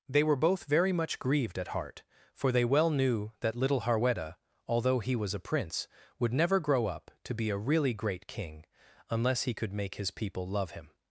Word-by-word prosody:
They 145 +3 +5
were 155 -1 +4
both 170 +7 +2
very 170 +6 +3
much 165 -3 -1
grieved 130 -6 0
at 90 - -5
heart - - -6 0.3
for 135 -1 +1
they 125 -1 +4
well 150 +7 +5
knew 125 -8 +1
that 115 0 -1
little 135 +1 +2
Harweda, 115 -8 +1 0.3
although 125 +2 +2
he 125 +3 -1
was 105 -4 -2
a 100 - -4
prince, 95 - -2 0.3
would 120 -1 +1
never 170 +9 +3
grow 135 -7 +2
up 90 -6 -7
to 125 - -4
be 110 -1 -1
a 100 - 0
really 140 +4 +2
great 105 -4 -4
King 80 -6 -9 0.4
unless 120 +2 +2
he 125 - -1
could 110 -2 -5
make 100 -2 -4
his 100 -3 -2
people 95 -3 -5
love 100 -2 -2
him. - - -13
120 Hz, 205 wpm, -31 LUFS, 105-140 Hz, 0.4 s, They